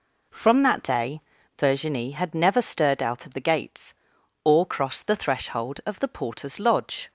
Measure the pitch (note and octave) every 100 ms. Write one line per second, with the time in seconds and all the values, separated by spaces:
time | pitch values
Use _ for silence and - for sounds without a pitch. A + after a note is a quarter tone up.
0 | _ _ _ - A3 B3+ C#4 - - B2
1 | A#2 D#3 _ _ _ - C#3+ C#3 D#3 C3
2 | A#2+ C#3+ F3 D#3+ F3 B3 - - D3 C#3
3 | A#2+ A#2+ C#3 C3+ D3 D#3+ - - - _
4 | _ _ _ _ D#3 D3+ F3+ - C3+ -
5 | - G#3+ - C3 - A#2+ A#2+ C#3 - G3+
6 | - - B2 - C#3 - G#3+ D#3+ A#2+ -
7 | -